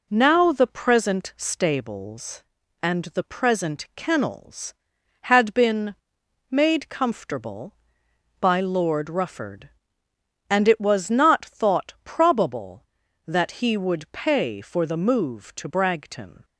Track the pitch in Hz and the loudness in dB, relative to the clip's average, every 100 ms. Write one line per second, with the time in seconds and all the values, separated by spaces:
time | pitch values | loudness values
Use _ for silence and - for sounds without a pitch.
0 | _ 208 269 339 349 269 247 - - 240 | _ 2 4 6 4 4 0 0 2 2
1 | 214 190 - _ - - 170 139 113 101 | 2 -2 -4 _ -10 -2 0 0 -4 -10
2 | 98 110 - - _ _ _ _ 170 175 | -10 -12 -14 -16 _ _ _ _ -2 -2
3 | 165 185 - - 247 220 165 147 - - | -4 -8 -8 -2 0 0 -2 -8 -12 -10
4 | - 320 165 - - - - _ _ _ | -2 0 0 -6 -18 -14 -14 _ _ _
5 | _ _ - 247 220 247 233 220 208 - | _ _ 4 4 4 2 2 2 -6 -10
6 | _ _ _ _ _ 262 311 320 - - | _ _ _ _ _ 0 2 0 -4 -4
7 | 247 214 - 139 113 101 156 _ _ _ | -4 -4 -8 -8 -8 -12 -14 _ _ _
8 | _ _ _ _ 190 180 190 185 170 151 | _ _ _ _ 2 2 0 0 0 0
9 | 151 170 180 - 104 98 - _ _ _ | -2 -4 -6 -8 -14 -14 -20 _ _ _
10 | _ _ _ _ _ 202 208 220 208 202 | _ _ _ _ _ 2 4 4 2 0
11 | 170 240 311 285 - _ 214 175 - _ | 0 4 4 4 -2 _ 0 0 -4 _
12 | - - 330 240 160 117 95 90 _ _ | -14 2 2 4 0 -4 -12 -18 _ _
13 | _ _ - 175 175 - 240 214 185 170 | _ _ -4 -2 -2 -2 -2 0 -2 -4
14 | 151 - 311 285 139 104 - 175 156 165 | -6 -6 -2 0 -2 -6 -6 -4 -2 -2
15 | 196 254 151 113 - - 151 185 190 170 | 0 0 -2 -6 -14 -14 -4 0 0 -2
16 | - - 92 - _ | -8 -16 -16 -20 _